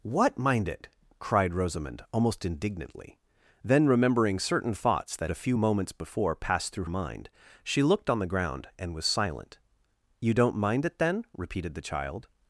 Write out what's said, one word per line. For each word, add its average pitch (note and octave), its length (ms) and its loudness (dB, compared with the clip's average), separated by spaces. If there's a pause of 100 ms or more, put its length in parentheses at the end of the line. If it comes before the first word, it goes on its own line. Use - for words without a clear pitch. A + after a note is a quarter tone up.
"What! E3 320 0
mind B2 320 0
it?" - 220 -10 (300)
cried F#2+ 340 2
Rosamond, D#2 480 -2 (100)
almost A2+ 320 2
indignantly. F2 760 -6 (440)
Then C#3 220 4
remembering A#2+ 540 6
certain A#2+ 340 -2
thoughts - 420 0
that D#2+ 160 -4
a - 120 -6
few B2 140 0
moments G#2+ 380 2
before E2+ 420 -4
passed - 380 -2
through F#2+ 140 -6
mind, E2 420 -6 (360)
she - 180 0
looked F3+ 260 2
on A#2 120 0
the F#2 80 -2
ground E2+ 400 -2 (100)
and F2 160 -8
was D#2+ 100 -8
silent. E2+ 540 -4 (600)
"You A2+ 120 2
don't A#2+ 220 4
mind G#2+ 300 0
it, - 140 -6
then?" F3+ 260 0 (100)
repeated E2+ 400 -6
the D#2+ 60 -8
child. D2 480 -8 (200)